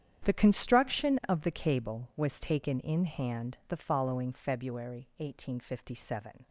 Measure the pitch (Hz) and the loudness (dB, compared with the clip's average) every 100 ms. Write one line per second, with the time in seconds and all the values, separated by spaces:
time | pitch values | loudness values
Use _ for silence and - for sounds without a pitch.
0 | _ _ - - 208 - - 247 269 - | _ _ 0 6 6 6 6 6 6 0
1 | 294 269 - 170 165 - 160 127 117 113 | 2 0 2 0 0 0 0 0 0 -8
2 | 123 - 147 - - 151 - 127 151 160 | -8 -2 -2 -2 -2 0 0 -4 -2 0
3 | 175 - 127 117 117 - - 170 - 143 | 0 -2 -4 -2 -6 -10 -8 -8 -2 0
4 | 131 127 127 123 - 127 127 120 120 123 | 0 -2 -4 -6 -4 -4 -4 -6 -8 -12
5 | 123 - 151 - - 123 - 127 - 120 | -14 -10 -10 -8 -8 -8 -6 -10 -8 -12
6 | - 110 107 - - | -6 -8 -8 -18 -20